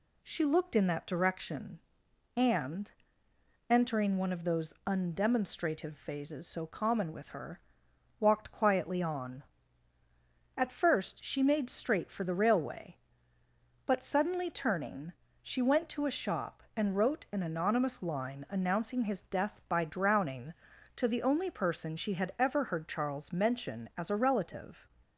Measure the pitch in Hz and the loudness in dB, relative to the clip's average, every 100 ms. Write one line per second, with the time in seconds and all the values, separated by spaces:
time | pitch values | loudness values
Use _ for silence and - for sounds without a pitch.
0 | _ _ - - 302 330 359 220 185 160 | _ _ -12 0 4 4 4 2 2 0
1 | - 175 185 185 - - - 165 _ _ | -2 0 0 0 -8 -8 -8 -14 _ _
2 | _ _ _ - 254 180 135 175 208 _ | _ _ _ 2 2 2 0 -6 -8 _
3 | _ _ _ _ _ _ _ 240 240 220 | _ _ _ _ _ _ _ 4 4 2
4 | 208 190 185 175 170 165 160 - - 190 | 2 0 0 -2 0 0 -2 -8 -2 0
5 | 180 165 214 240 196 - 165 156 151 151 | 0 0 2 2 0 -4 -4 -4 -8 -10
6 | - 147 147 147 170 170 160 - 165 202 | -8 -8 -8 -10 -8 -8 -8 -4 0 0
7 | 170 160 - 139 131 180 _ _ _ _ | -2 -6 -12 -12 -12 -14 _ _ _ _
8 | _ _ 214 214 - - 208 190 - 180 | _ _ 4 4 -2 2 4 4 0 -2
9 | 170 147 127 127 - _ _ _ _ _ | -2 -2 -6 -10 -16 _ _ _ _ _
10 | _ _ _ _ _ - 254 - 349 226 | _ _ _ _ _ -4 -4 2 4 4
11 | - - - 277 269 302 247 - - 196 | 0 -10 -6 0 2 2 0 -4 0 0
12 | - - 180 180 226 196 135 - - - | 0 -6 -2 2 6 4 2 -8 -14 -20
13 | _ _ _ _ _ _ _ _ - 262 | _ _ _ _ _ _ _ _ -2 0
14 | - 285 311 359 359 - - 175 - 135 | 2 2 2 0 -2 -2 -2 0 -4 -8
15 | 160 - _ _ - - 247 302 330 - | -10 -14 _ _ -8 0 4 4 2 -2
16 | 285 - - 160 117 - - - 208 190 | -2 -2 -2 -2 -4 -12 -10 -2 0 4
17 | 233 311 - 202 165 160 180 240 254 - | 2 2 -6 -4 -2 0 2 2 0 -2
18 | 175 143 127 139 139 196 180 196 226 247 | -4 -4 -6 -10 -6 -2 2 0 0 -2
19 | 214 190 - 185 208 - _ 170 160 180 | -2 -4 -2 -2 -2 -4 _ -2 0 0
20 | 196 208 160 131 131 - - - - - | 2 2 0 -6 -12 -14 -20 -20 -20 -2
21 | 240 233 262 294 370 - 180 160 160 160 | 0 2 2 2 0 0 0 0 -6 -4
22 | - 175 185 - 262 294 262 170 160 - | -4 -2 -4 0 2 2 -2 -4 -4 -4
23 | 147 143 - 175 214 247 - 117 233 - | -4 -4 -6 0 2 0 -4 -8 -10 -8
24 | 170 208 254 262 170 - - - - _ | -4 0 2 2 -2 -8 -12 -18 -20 _
25 | _ | _